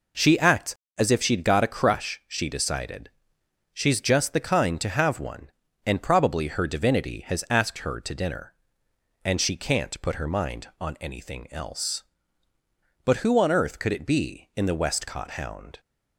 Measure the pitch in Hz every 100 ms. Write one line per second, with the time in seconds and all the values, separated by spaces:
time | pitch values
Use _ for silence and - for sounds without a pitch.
0 | _ - 151 165 170 156 - - _ -
1 | 110 120 - 110 87 98 110 - 120 107
2 | - - _ - 78 69 - 71 62 -
3 | - _ _ _ _ _ _ - 143 123
4 | - 135 - 165 - 180 101 85 104 117
5 | 160 123 131 - - _ _ _ - 98
6 | - 180 127 85 78 - 85 76 110 123
7 | 64 57 - 90 - 117 110 - - 60
8 | - - 92 60 - _ _ _ _ _
9 | _ _ 92 90 - 87 - 131 69 -
10 | - - 76 95 76 58 - _ 82 69
11 | 76 62 - 65 58 78 57 - - -
12 | _ _ _ _ _ _ _ _ _ _
13 | - - 220 240 165 175 78 - 110 101
14 | - 147 76 - _ - 98 82 78 -
15 | - 73 - - 65 50 50 - _ _
16 | _